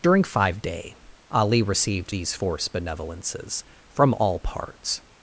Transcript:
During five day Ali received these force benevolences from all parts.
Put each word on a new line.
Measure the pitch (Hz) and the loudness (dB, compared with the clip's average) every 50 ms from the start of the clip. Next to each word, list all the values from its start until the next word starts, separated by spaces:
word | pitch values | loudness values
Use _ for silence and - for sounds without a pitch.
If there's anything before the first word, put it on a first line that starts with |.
During | - 175 185 196 185 | 6 6 6 6 4
five | - - 107 98 92 87 104 - | 2 2 2 2 2 0 -2 -6
day | 87 85 85 85 - - - - - - - _ _ | -6 -6 -8 -12 -14 -16 -18 -20 -20 -20 -20 _ _
Ali | - 117 107 104 120 117 | 2 2 4 4 4 4
received | 107 98 95 - - - 101 92 87 - | 4 2 0 0 0 0 0 -2 -2 -4
these | 104 95 85 - | -6 -6 -4 -6
force | - - 101 92 82 76 - | -6 -2 -2 -2 -2 -2 -6
benevolences | - - 90 87 82 80 80 80 80 85 90 92 - - - - - - - - - - - - - | -4 -4 -6 -4 -4 -6 -6 -8 -10 -10 -8 -8 -8 -8 -8 -10 -8 -10 -10 -10 -14 -20 -20 -20 -10
from | - - 143 135 113 | 2 4 4 4 6
all | - 110 98 87 85 | 2 2 0 0 -2
parts. | - - - - - - - - - - - - - - - _ | -4 -6 -6 -6 -10 -10 -14 -12 -8 -8 -8 -8 -10 -20 -20 _